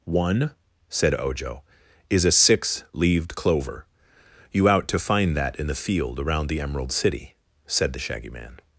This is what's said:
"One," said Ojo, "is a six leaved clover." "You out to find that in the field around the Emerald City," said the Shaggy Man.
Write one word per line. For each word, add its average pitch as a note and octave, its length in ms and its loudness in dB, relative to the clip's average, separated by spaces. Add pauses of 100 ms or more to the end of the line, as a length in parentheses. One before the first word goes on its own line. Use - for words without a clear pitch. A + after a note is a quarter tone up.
"One," F2+ 460 0 (380)
said D2+ 300 0
Ojo, C2 440 -6 (460)
"is F2+ 160 2
a F2 60 6
six - 520 2 (100)
leaved F2 420 0
clover." C#2 500 -2 (640)
"You G2 160 4
out G2 220 4
to - 100 0
find G2+ 380 2
that C#2 200 -2
in D2+ 100 -4
the D2 80 -2
field C2+ 440 -2
around D#2 280 -2
the D2+ 140 -2
Emerald C#2+ 300 -4
City," - 440 -2 (300)
said - 260 -2
the - 80 -8
Shaggy A1+ 300 -8
Man. A1+ 300 -14 (180)